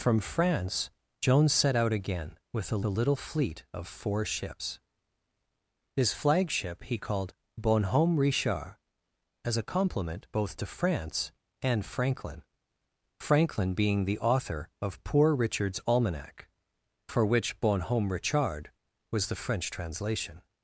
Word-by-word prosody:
From 115 -3 +4
France 155 - 0 0.3
Jones 145 +3 +6
set 140 -3 +5
out 115 -1 +3
again 95 -5 -4
with 110 -5 -4
a 110 -1 -1
a 105 -1 -1
little 140 +5 +3
fleet 140 - -3
of - - -8
four 105 +1 -3
ships. - - -4 1.2
His 125 -5 +4
flagship 150 - +1
he 120 -3 -3
called 95 -3 -4 0.2
Bonhomme 110 - +3
Richard, 140 -1 +1 0.7
as 120 -1 0
a 115 - 0
compliment 100 - -2
both 105 -2 -2
to 105 - -5
France 170 - -1 0.3
and 120 -5 +2
Franklin. 125 +5 -3 0.8
Franklin 145 - +2
being 100 0 +2
the 100 +2 -1
author 115 - 0
of 100 -2 -5
"Poor 150 +1 +5
Richard's 105 -5 0
Almanac," 115 - 0 0.6
for 115 - +2
which 115 +2 +1
Bonhomme 105 0 +1
Richard 90 - -1 0.4
was - - +1
the - - -4
French - - -2
translation. 95 +7 -4
110 Hz, 130 wpm, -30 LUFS, 100-135 Hz, 1.2 s, Jones